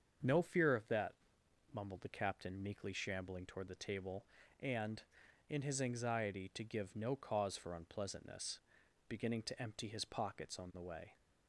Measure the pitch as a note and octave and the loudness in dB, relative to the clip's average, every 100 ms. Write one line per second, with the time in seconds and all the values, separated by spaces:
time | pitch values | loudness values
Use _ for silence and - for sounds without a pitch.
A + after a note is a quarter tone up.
0 | _ _ B2+ D#3 E3+ F3 D#3+ A#2+ - A2 | _ _ 6 6 6 6 6 6 4 2
1 | G2 - _ _ _ _ _ A2 G#2 F#2 | 2 -4 _ _ _ _ _ -6 -4 -6
2 | F#2+ - G2+ - F#2 F#2+ G2+ G2 G2+ F#2+ | -8 0 0 0 -4 -2 -4 -2 -4 -2
3 | - F#2+ F#2 F#2 F2+ - F#2 F2+ - G2 | -2 -2 -2 -6 -6 -8 -8 -6 -4 -4
4 | F#2 F#2+ - - - - C#3+ A#2+ G#2+ A2 | -4 -6 -10 -20 -20 -6 -2 0 0 -4
5 | - - - - _ D3 C#3 C3+ B2+ A#2+ | -10 -20 -20 -20 _ -2 0 2 2 2
6 | A#2+ A#2 G#2 G2 F#2+ - A2 A2 F#2+ G#2 | 2 2 2 0 -6 -6 -2 0 0 -2
7 | A2+ C3+ - G#2+ G2+ - E2+ E2+ E2 - | 0 0 2 4 4 0 -6 -6 -6 -4
8 | G2 D#2 - F#2+ - - _ - _ _ | -4 -4 -10 -8 -6 -8 _ -20 _ _
9 | _ A2 A#2 A#2 - - A#2+ - G#2+ G#2+ | _ -2 2 0 -2 -4 -6 -4 -6 -4
10 | - - A2+ - - - F2+ F2+ F2+ D#2+ | -4 0 0 -2 -8 -6 -8 -6 -6 -8
11 | F2 - _ _ | -10 -18 _ _